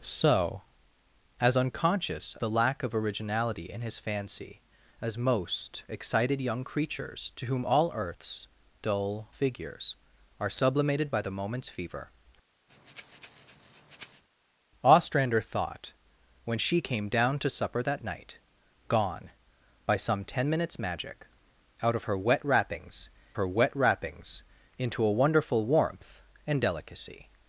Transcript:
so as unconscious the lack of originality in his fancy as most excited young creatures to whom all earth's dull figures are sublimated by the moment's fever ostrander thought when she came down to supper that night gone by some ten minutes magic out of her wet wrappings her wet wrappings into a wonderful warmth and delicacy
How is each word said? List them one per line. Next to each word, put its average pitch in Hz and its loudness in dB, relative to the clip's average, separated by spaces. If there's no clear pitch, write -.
so 98 2
as 123 4
unconscious 131 0
the 113 0
lack 117 2
of 117 -4
originality 110 -2
in 117 -10
his 117 -6
fancy - -6
as 113 -4
most 117 -2
excited 127 0
young 123 -2
creatures - -6
to - -8
whom 123 0
all 151 4
earth's - -6
dull 104 -2
figures - -4
are 104 0
sublimated 143 4
by 107 0
the 101 -4
moment's 101 -4
fever - -8
ostrander 131 6
thought - -6
when 117 -2
she 175 2
came 104 -2
down 123 2
to 139 0
supper 120 -2
that 139 -4
night - -10
gone 101 0
by 104 4
some 101 0
ten 131 -2
minutes 165 -2
magic - -6
out 117 2
of 110 -4
her 101 0
wet 117 2
wrappings 98 0
her 98 0
wet 110 2
wrappings 90 0
into 120 -2
a 107 4
wonderful 131 4
warmth - 0
and 147 2
delicacy - -4